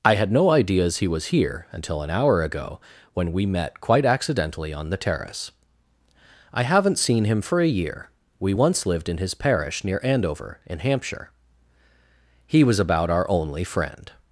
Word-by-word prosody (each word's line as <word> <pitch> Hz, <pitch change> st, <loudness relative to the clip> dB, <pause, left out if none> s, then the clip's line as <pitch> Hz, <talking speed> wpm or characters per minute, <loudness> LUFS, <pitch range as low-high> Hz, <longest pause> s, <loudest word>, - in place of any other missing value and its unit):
I 110 Hz, -1 st, +7 dB
had 105 Hz, -1 st, 0 dB
no 180 Hz, +10 st, +5 dB
ideas 95 Hz, -, +3 dB
he 100 Hz, -, 0 dB
was 80 Hz, -2 st, -3 dB
here -, -, -1 dB
until 75 Hz, -, -6 dB
an 75 Hz, -, -8 dB
hour 105 Hz, -, +3 dB
ago, 80 Hz, -2 st, -6 dB, 0.3 s
when 85 Hz, -2 st, -3 dB
we 95 Hz, +2 st, 0 dB
met 90 Hz, -7 st, -4 dB
quite -, -, +4 dB
accidentally 80 Hz, 0 st, 0 dB
on 75 Hz, +1 st, -9 dB
the 95 Hz, -, -2 dB
terrace. -, -, -5 dB, 1.0 s
I 120 Hz, -, 0 dB
haven't 195 Hz, +6 st, +3 dB
seen 115 Hz, -3 st, +3 dB
him 110 Hz, 0 st, +1 dB
for 175 Hz, -, 0 dB
a 170 Hz, -, +4 dB
year. 90 Hz, -, -3 dB, 0.3 s
We 95 Hz, +1 st, -1 dB
once 150 Hz, -, +2 dB
lived 85 Hz, -2 st, -2 dB
in 85 Hz, -, -4 dB
his 95 Hz, -1 st, -3 dB
parish -, -, -1 dB
near 100 Hz, 0 st, -2 dB
Andover, 130 Hz, -, -2 dB
in -, -, -9 dB
Hampshire. 135 Hz, 0 st, -3 dB, 1.1 s
He 155 Hz, -1 st, +6 dB
was 115 Hz, -6 st, +3 dB
about 85 Hz, -3 st, +1 dB
our 85 Hz, +2 st, +1 dB
only 80 Hz, -2 st, -1 dB
friend." -, -, -5 dB
95 Hz, 175 wpm, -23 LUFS, 85-120 Hz, 1.1 s, I